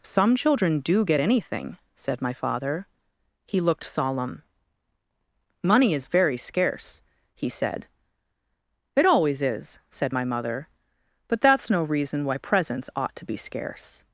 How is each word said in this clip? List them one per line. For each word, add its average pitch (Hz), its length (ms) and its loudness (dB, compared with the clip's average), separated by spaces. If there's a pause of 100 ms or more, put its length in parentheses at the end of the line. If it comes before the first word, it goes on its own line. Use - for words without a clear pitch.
"Some 214 320 4
children 208 440 2
do 190 260 2
get 151 160 2
anything," 165 580 -2 (180)
said - 260 -6
my 127 100 -2
father. 131 560 -6 (580)
He 190 140 -2
looked 170 240 0
solemn. 131 600 -4 (1160)
"Money 208 320 4
is 139 140 -4
very 160 300 2
scarce," - 640 -4 (340)
he - 140 -4
said. - 400 -6 (1080)
"It 311 100 4
always 156 360 2
is," 131 380 -4 (100)
said 135 240 -4
my 127 140 -2
mother. 120 420 -4 (600)
"But 226 100 -2
that's 269 320 4
no 175 120 2
reason 147 420 -2
why 135 120 -2
presents 160 580 0
ought 135 200 -4
to - 100 -14
be 110 120 -6
scarce." - 680 -10 (100)